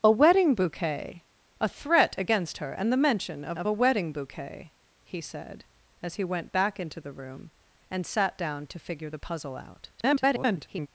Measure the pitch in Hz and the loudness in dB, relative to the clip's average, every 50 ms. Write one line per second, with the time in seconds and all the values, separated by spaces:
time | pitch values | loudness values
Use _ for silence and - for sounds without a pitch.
0 | - 214 220 214 285 330 359 381 370 311 254 - 185 - - - 175 156 147 143 | 8 6 8 8 8 8 8 6 6 4 4 4 2 0 0 -2 -4 -2 -2 -4
1 | - - - 170 _ _ _ _ _ _ _ _ 220 202 - - - 285 339 311 | -6 -10 -12 -14 _ _ _ _ _ _ _ _ -4 -4 -4 -8 0 4 6 6
2 | 208 - - - 190 - 220 202 175 - - - 156 135 - - 190 226 247 262 | 6 4 2 -4 0 0 0 0 0 -4 -6 -8 -8 -8 -4 -2 0 2 2 4
3 | 285 294 233 185 - - 156 143 147 156 170 170 175 208 214 208 247 262 262 214 | 4 4 2 0 -2 -6 -8 -8 -8 -8 -6 -4 -2 -2 0 4 4 4 4 2
4 | 175 160 143 151 139 - - - 139 143 - - 156 160 _ _ _ _ _ _ | -2 -2 -4 -6 -6 -6 -8 -10 -10 -10 -10 -14 -16 -18 _ _ _ _ _ _
5 | _ _ - 170 160 - - 147 - - - 175 - _ _ _ _ _ _ _ | _ _ -10 -10 -10 -8 -10 -12 -10 -12 -14 -16 -18 _ _ _ _ _ _ _
6 | - 170 - - 190 170 180 175 165 - - 185 190 208 - - 180 160 - 165 | -10 -8 -4 -4 -4 -2 -2 -4 -6 -2 0 2 2 2 0 -4 -8 -8 -8 -10
7 | 143 147 139 143 135 131 131 - - 160 _ _ _ _ _ _ _ _ 185 185 | -12 -12 -12 -10 -12 -12 -12 -14 -16 -18 _ _ _ _ _ _ _ _ -6 -4
8 | 175 - - 226 196 180 - - 175 156 147 143 147 - - 165 - - 170 147 | -4 -2 0 0 0 0 -2 -4 -4 -4 -4 -6 -8 -10 -14 -14 -8 -8 -8 -6
9 | 156 151 151 151 - - 170 156 - 143 131 127 - - - - - - _ - | -6 -8 -8 -8 -6 -6 -6 -6 -6 -8 -8 -10 -12 -14 -18 -20 -20 -20 _ -2
10 | - 254 294 269 - 269 269 240 262 240 202 156 - _ - 185 147 - | 2 2 2 4 4 2 2 4 2 0 0 0 -4 _ -8 -8 -6 -6